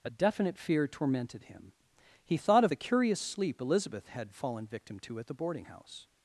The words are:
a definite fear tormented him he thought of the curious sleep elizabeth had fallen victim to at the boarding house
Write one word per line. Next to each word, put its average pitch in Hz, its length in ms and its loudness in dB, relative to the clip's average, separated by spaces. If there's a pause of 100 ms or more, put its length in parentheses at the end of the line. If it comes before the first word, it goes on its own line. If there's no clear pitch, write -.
a 123 60 -4
definite 185 480 0
fear 151 300 2
tormented 127 560 -2
him 95 300 -20 (500)
he 170 140 0
thought 220 260 6
of 190 80 4
the 151 80 0
curious 240 440 2
sleep - 400 -4
elizabeth 127 480 0
had 110 260 -10
fallen 113 320 -6
victim 107 340 -12
to 113 180 -10
at 117 80 -8
the 139 80 -10
boarding 160 320 -6
house - 440 -18 (160)